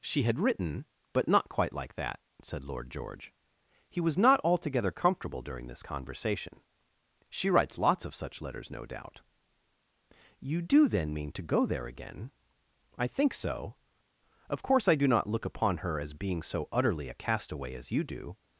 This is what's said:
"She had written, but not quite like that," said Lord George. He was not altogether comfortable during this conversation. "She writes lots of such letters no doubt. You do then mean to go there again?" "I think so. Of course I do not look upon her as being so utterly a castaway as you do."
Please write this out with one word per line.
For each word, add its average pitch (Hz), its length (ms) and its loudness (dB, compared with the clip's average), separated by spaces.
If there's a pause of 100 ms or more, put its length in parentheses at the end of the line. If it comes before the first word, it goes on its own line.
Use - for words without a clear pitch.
"She - 220 0
had 117 160 2
written, 98 460 0 (280)
but - 140 2
not 196 200 4
quite - 260 0
like 69 220 -8
that," 60 240 -4 (220)
said 71 220 -6
Lord 64 260 -8
George. 53 440 -10 (540)
He - 140 -4
was 160 160 2
not 247 260 6
altogether 131 480 2
comfortable 69 520 0
during 62 240 -8
this 60 160 -8
conversation. - 800 -4 (680)
"She - 200 -2
writes 107 280 2
lots 127 280 2
of 78 100 -8
such - 260 -8
letters 62 300 -8
no 57 140 -8
doubt. - 360 -12 (1160)
You 156 220 -2
do 277 260 6
then 80 260 2
mean 73 200 -4
to - 80 -6
go 180 240 2
there 67 200 -2
again?" - 460 -10 (680)
"I 123 100 0
think 277 260 2
so. 67 420 -2 (720)
Of 143 120 -2
course - 260 4
I 170 80 6
do 139 120 4
not 117 220 4
look 107 180 -2
upon 95 320 0
her 80 200 -2
as 73 140 -6
being 87 300 -2
so 80 280 -2
utterly 104 380 0
a - 60 -10
castaway - 580 -4
as 62 180 -10
you 143 120 0
do." 64 340 -8 (240)